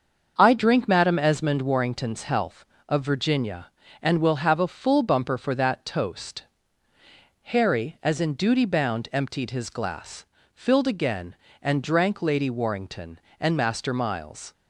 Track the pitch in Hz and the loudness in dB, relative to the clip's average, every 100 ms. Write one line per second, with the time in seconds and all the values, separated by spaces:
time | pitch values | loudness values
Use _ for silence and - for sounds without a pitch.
0 | _ _ _ - 208 247 220 247 214 180 | _ _ _ 4 6 6 4 4 4 4
1 | 175 175 151 151 156 143 131 131 123 123 | 4 4 2 2 0 0 0 0 0 -2
2 | 120 110 - 123 87 - _ _ - 147 | -6 -6 -2 -2 -2 -10 _ _ -2 -2
3 | 135 139 156 147 113 87 - _ - - | 0 -2 0 -2 -2 -6 -14 _ -20 -4
4 | 156 170 160 147 165 156 180 - 254 285 | 0 2 2 2 2 2 0 -2 2 2
5 | 226 131 127 127 - 127 131 131 - 165 | 4 0 0 -4 -2 0 0 -2 -6 -4
6 | 104 - - - _ _ _ _ _ _ | -4 -6 -16 -16 _ _ _ _ _ _
7 | - - _ _ - 240 220 123 127 - | -20 -20 _ _ -4 0 2 0 -4 -4
8 | 156 160 165 135 202 254 233 170 131 113 | -4 0 -2 0 0 2 2 0 0 -2
9 | 117 135 135 143 120 127 113 - 98 80 | -4 -4 -4 -6 -6 -6 -8 -6 -6 -6
10 | - - _ _ _ _ - 269 269 190 | -14 -20 _ _ _ _ 2 2 2 -2
11 | 139 98 87 - _ _ 139 143 127 165 | -2 -2 -8 -16 _ _ -2 -2 2 2
12 | 190 202 165 147 139 120 113 98 95 - | 2 -2 -2 0 -2 -2 -4 -4 -8 -12
13 | 85 82 _ _ 160 160 117 113 - 123 | -12 -16 _ _ -2 0 -2 -2 -4 -4
14 | 117 90 76 - - _ | -2 -4 -8 -16 -18 _